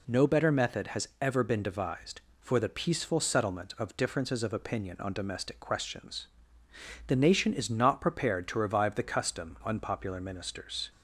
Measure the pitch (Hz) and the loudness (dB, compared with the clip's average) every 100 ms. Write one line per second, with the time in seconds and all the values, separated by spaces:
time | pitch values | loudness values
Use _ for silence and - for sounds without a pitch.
0 | - 120 143 151 156 139 123 107 95 104 | 2 4 6 6 6 6 4 0 -4 -4
1 | - _ 139 127 117 110 101 95 90 80 | -6 _ 0 0 2 0 0 -2 -4 -6
2 | - - _ _ - 123 104 - - 160 | -10 -16 _ _ 0 0 2 -2 -2 -2
3 | - 160 - 135 110 90 85 - 110 - | 0 0 2 2 2 -4 -10 -8 -8 -2
4 | 127 143 131 123 110 107 - 117 95 87 | -2 0 -2 -2 -2 -4 -4 -6 -6 -6
5 | 101 95 98 90 - - - 107 - - | -6 -4 -4 -6 -8 -12 -4 -4 -4 -10
6 | - - - - - - _ - - - | -12 -14 -14 -20 -20 -20 _ -18 -16 -14
7 | - 131 147 196 220 165 117 113 123 - | 0 4 6 6 2 -2 -2 4 4 4
8 | 175 - 127 92 92 113 107 104 104 - | -2 0 0 0 -2 -2 2 2 2 0
9 | - 131 - - 82 - - 110 - 95 | -2 -2 -2 -6 -12 -10 -6 -4 -4 -6
10 | 98 92 95 90 - - - - - _ | -6 -6 -8 -8 -10 -10 -10 -10 -10 _